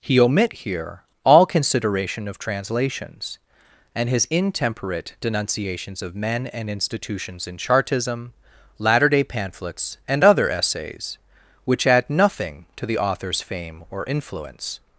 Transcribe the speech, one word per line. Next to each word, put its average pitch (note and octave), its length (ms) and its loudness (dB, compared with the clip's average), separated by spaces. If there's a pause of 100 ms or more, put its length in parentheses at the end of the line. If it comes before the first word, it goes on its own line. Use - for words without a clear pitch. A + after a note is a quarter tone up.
He B2+ 180 4
omit C#3 320 6
here E2+ 520 -8 (200)
all D#3 220 10
consideration G#2 800 0
of G2 120 -10
translations, A2 960 -6 (560)
and A#2+ 160 -2
his B2 200 2
intemperate B2+ 880 -2
denunciations G2+ 840 -4
of F2+ 140 -8
men A2+ 320 -2
and A2+ 220 -6
institutions G2 760 -6
in F2+ 120 -10
Chartism, A#2+ 760 -4 (460)
Latter A#2+ 320 2
Day C#3+ 160 2
Pamphlets, F#2+ 720 -8 (100)
and C#3+ 160 0
other D#3+ 260 6
essays, - 680 -4 (480)
which B2+ 200 2
add B2 240 6
nothing G#2+ 560 0 (120)
to A#2+ 80 -6
the A2 120 -2
author's F#2+ 440 -2
fame E2 500 -10
or G2 140 -6
influence. F#2+ 760 -6 (180)